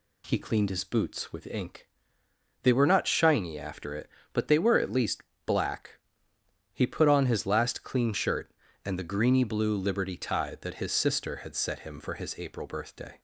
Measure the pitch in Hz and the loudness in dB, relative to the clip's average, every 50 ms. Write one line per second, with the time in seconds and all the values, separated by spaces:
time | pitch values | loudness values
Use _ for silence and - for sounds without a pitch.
0 | _ _ _ _ - - - 104 - - 113 107 104 95 95 90 - _ - 113 | _ _ _ _ -4 -2 -2 -2 0 0 0 2 2 0 -2 -4 -6 _ 0 0
1 | 92 78 - - - - - 82 - 98 104 107 92 87 - - - _ _ _ | 0 0 -4 -10 -10 -8 -10 -10 -8 -6 -6 -6 -6 -6 -10 -18 -20 _ _ _
2 | _ _ _ _ _ _ _ _ _ _ _ _ - 127 120 127 139 156 196 180 | _ _ _ _ _ _ _ _ _ _ _ _ 4 4 6 6 6 6 4 2
3 | - - - - - 160 151 113 92 85 78 76 73 73 76 - - 73 73 76 | 2 0 0 4 4 4 4 4 0 -4 -6 -6 -8 -8 -10 -8 -8 -6 -6 -6
4 | - _ - - _ _ _ - - - 151 156 185 233 220 156 - - 107 131 | -8 _ -20 -20 _ _ _ -4 2 4 2 4 4 4 4 4 2 2 0 0
5 | 120 - - - - _ _ _ _ - 104 98 82 73 69 - _ - - _ | 0 0 -4 -8 -12 _ _ _ _ 0 2 2 2 0 -4 -6 _ -20 -20 _
6 | _ _ _ _ _ _ _ _ _ _ _ _ _ _ _ - 127 123 - - | _ _ _ _ _ _ _ _ _ _ _ _ _ _ _ -2 -2 -2 2 2
7 | 156 147 147 143 135 123 120 101 - 98 98 110 120 - - - _ - - 127 | 4 6 6 4 4 2 2 0 0 0 2 2 2 0 -4 -8 _ -2 0 0
8 | 120 117 101 - - 101 82 73 - _ _ _ _ _ _ _ _ 101 95 87 | 0 2 0 0 0 0 -2 -2 -4 _ _ _ _ _ _ _ _ -4 -4 -4
9 | 87 82 98 101 113 127 131 131 127 104 107 107 110 107 107 101 92 98 92 98 | -4 -2 0 2 4 4 4 4 4 2 0 0 2 2 0 2 0 0 0 0
10 | 95 92 92 - - - 101 82 76 73 78 - - 87 85 - 95 92 - - | -2 -4 -6 -8 -4 -2 -2 -2 -2 -2 -6 -8 -8 -8 -6 -6 -6 -4 -2 0
11 | - 147 143 - - - 71 - - - - - - - 76 - - 78 73 67 | 0 0 -2 -2 -4 -6 -8 -8 -10 -8 -6 -6 -4 -4 -6 -6 -8 -10 -10 -8
12 | - - 87 - 90 82 - - 87 82 - 87 76 - - 78 76 - - - | -8 -8 -6 -6 -8 -8 -6 -8 -10 -10 -8 -10 -8 -6 -8 -8 -8 -10 -12 -12
13 | 78 - - _ | -12 -12 -12 _